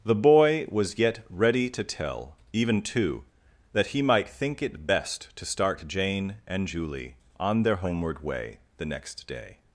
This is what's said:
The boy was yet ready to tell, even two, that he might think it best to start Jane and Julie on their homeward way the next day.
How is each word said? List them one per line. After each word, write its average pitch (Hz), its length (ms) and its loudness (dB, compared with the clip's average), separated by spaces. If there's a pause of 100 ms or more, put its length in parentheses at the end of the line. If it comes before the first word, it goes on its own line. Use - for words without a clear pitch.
The 110 120 4
boy 151 520 6
was 104 300 -2
yet 113 220 2 (100)
ready 117 400 2
to 117 140 -6
tell, 65 520 -8 (180)
even 110 300 2
two, 76 420 -2 (480)
that 101 140 2
he 139 140 -2
might 123 280 2
think 143 340 -6
it 78 240 -8
best - 520 -4
to 87 100 -14
start 95 420 -2
Jane 98 480 -2 (100)
and 95 220 -4
Julie 73 480 -6 (220)
on 107 240 0
their 107 140 2
homeward 87 460 -4
way 60 360 -8 (180)
the 82 80 -8
next - 420 -10
day. - 340 -14 (140)